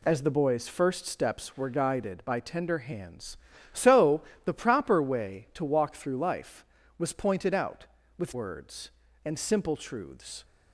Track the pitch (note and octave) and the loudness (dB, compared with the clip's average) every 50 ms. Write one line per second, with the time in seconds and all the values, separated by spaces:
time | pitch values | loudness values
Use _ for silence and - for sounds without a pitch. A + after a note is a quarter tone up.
0 | - D#3+ E3 C#3 C#3 D3+ C3 D3 C#3+ C3+ B2 A#2 - - - - F3 F3+ F3+ - | 2 0 0 2 0 0 2 2 2 2 2 0 -4 -8 0 2 2 2 2 -2
1 | - - - - C#3+ A#2 G#2+ - - - - - C3+ C3 A#2+ D3 C3+ C3 C3+ B2+ | -8 -10 -4 -2 -2 -2 -2 -4 -10 -14 -8 -6 -6 -2 0 0 0 2 0 -2
2 | G#2 G#2 F2+ F2 - - B2 A#2+ A#2 - - E3+ F3 E3 E3+ D#3 A#2 B2+ B2 G#2 | -4 -6 -10 -10 -6 -4 -4 -4 -4 -6 -6 -6 -2 -2 -4 -4 -4 -8 -10 -10
3 | F#2 F2 E2+ - - - - - - - - - - - - - - B3 C4 B3 | -10 -14 -16 -16 -16 -16 -16 -18 -20 -20 -20 -20 -20 -14 -8 6 8 8 10 10
4 | F3+ C#3+ D3 D#3 - - - - _ - E3 - - A#3 B3 D4 C#4 - G#3 E3 | 8 6 6 2 0 -12 -20 -8 _ -6 -6 0 2 4 4 4 4 4 2 4
5 | C#3+ C3 C3 A#2+ G#2+ F#2+ F#2+ F#2+ A2 _ _ - E3+ C#3 D3 D#3 D3+ D3 - - | 4 2 -2 -2 -2 -6 -8 -12 -16 _ _ -8 -4 0 2 2 2 0 -4 -10
6 | - C#3+ C3 B2+ D#3 F3+ C#3 D2+ - - - - - _ _ _ _ _ _ - | -6 -6 -4 -2 -2 -2 -4 -4 -8 -14 -20 -20 -20 _ _ _ _ _ _ -6
7 | E3+ - - - - G3+ G3 F3+ - F#3+ F3+ F#3+ C#3 - - - - _ _ _ | -6 -6 -6 -2 0 0 0 0 0 -2 0 0 -2 -4 -6 -12 -20 _ _ _
8 | _ _ _ - F3 - - B2 A2 F#2+ E2 D2 - - - - - - _ _ | _ _ _ -8 -8 -6 -6 -8 -8 -8 -8 -10 -12 -14 -16 -16 -16 -16 _ _
9 | _ _ _ _ _ D3+ D#3 - - - G#3+ G#3 - E3 D3+ - - - - A2+ | _ _ _ _ _ -8 -6 -6 -2 0 0 0 2 -2 -4 -4 -6 -10 -10 -10
10 | F2+ C#2 C2 - - - - - - _ _ _ _ _ | -10 -12 -16 -18 -16 -16 -16 -16 -18 _ _ _ _ _